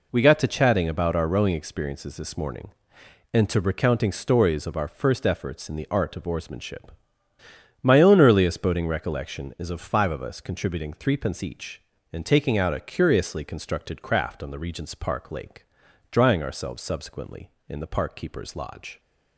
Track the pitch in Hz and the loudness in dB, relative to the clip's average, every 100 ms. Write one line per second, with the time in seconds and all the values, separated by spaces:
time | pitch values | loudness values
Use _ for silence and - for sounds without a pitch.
0 | _ 120 127 151 127 - 131 101 82 80 | _ 4 6 4 0 2 2 4 0 0
1 | 85 82 80 95 101 80 - - 73 69 | 0 2 2 2 2 0 -6 -6 -6 -6
2 | 71 71 76 - 73 58 - _ _ - | -12 -12 -10 -6 -6 -8 -14 _ _ -20
3 | - _ _ 117 104 110 92 - 127 117 | -20 _ _ 0 2 2 0 0 0 2
4 | 104 - - 123 95 76 82 78 76 _ | 0 -4 0 4 4 2 -4 -6 -6 _
5 | 135 123 98 82 69 65 - 78 - 101 | -2 0 0 -2 -6 -10 -10 -8 -2 -2
6 | 80 90 85 82 - 65 - - - - | -2 -6 -6 -6 -6 -14 -12 -14 -18 -20
7 | _ _ _ _ - - _ _ 127 135 | _ _ _ _ -20 -20 _ _ 6 8
8 | 185 202 135 101 90 - 92 85 82 80 | 10 10 10 8 4 2 0 0 0 -2
9 | 87 71 71 - 69 - 85 87 - 107 | -4 -6 -6 -10 -12 -10 -8 -8 -2 0
10 | 98 73 64 - - 90 98 82 76 - | 0 -2 -8 -10 -10 -6 -4 -4 -8 -6
11 | - 139 107 85 85 - - - _ _ | -4 -2 -4 -6 -8 -10 -16 -18 _ _
12 | _ 85 85 143 139 107 90 71 - - | _ -10 2 2 4 2 2 -2 -6 0
13 | 180 107 87 80 73 78 - 76 - 73 | 2 2 0 -8 -8 -10 -6 -8 -8 -12
14 | - 110 62 - 73 71 85 85 78 - | -2 -2 -2 -10 -12 -8 -8 -8 -12 -8
15 | - 65 - 73 - - _ _ _ _ | -6 -6 -6 -12 -12 -20 _ _ _ _
16 | _ 117 127 92 69 - 64 60 - 76 | _ 2 4 2 -2 -6 -10 -10 -8 -8
17 | - - 64 - - _ _ 73 78 - | -8 -12 -12 -14 -18 _ _ -10 -6 -4
18 | 80 - - - - - 67 - - - | -4 -6 -12 -12 -12 -12 -12 -14 -18 -20
19 | _ _ _ | _ _ _